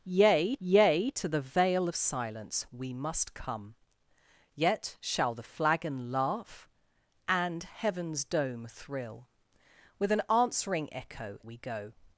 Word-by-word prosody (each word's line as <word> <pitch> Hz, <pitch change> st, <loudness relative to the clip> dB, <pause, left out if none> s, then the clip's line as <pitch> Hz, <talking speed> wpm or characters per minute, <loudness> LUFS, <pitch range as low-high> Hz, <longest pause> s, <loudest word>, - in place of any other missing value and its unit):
Yea 195 Hz, -, +5 dB
yea, 195 Hz, -, +6 dB
to 200 Hz, -8 st, -3 dB
the 155 Hz, -2 st, -1 dB
Vale 180 Hz, +6 st, +2 dB
of 170 Hz, -, -7 dB
Silence 110 Hz, -5 st, -2 dB
we 130 Hz, +1 st, -8 dB
must 155 Hz, +6 st, -2 dB
come; 110 Hz, 0 st, -9 dB, 0.8 s
Yet -, -, +1 dB
shall 120 Hz, -, 0 dB
the 120 Hz, 0 st, -12 dB
flagon 155 Hz, -5 st, -1 dB
laugh 130 Hz, 0 st, -3 dB, 0.6 s
and 175 Hz, -2 st, +1 dB
Heaven's 175 Hz, -7 st, -3 dB
dome 130 Hz, -8 st, -2 dB
Thrill 120 Hz, -1 st, -10 dB, 0.7 s
with 200 Hz, +1 st, +1 dB
an 210 Hz, -1 st, +4 dB
answering 200 Hz, -, +2 dB
echo 110 Hz, -5 st, -11 dB
we 115 Hz, +1 st, -15 dB
go 115 Hz, -3 st, -8 dB
150 Hz, 125 wpm, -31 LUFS, 120-185 Hz, 0.8 s, yea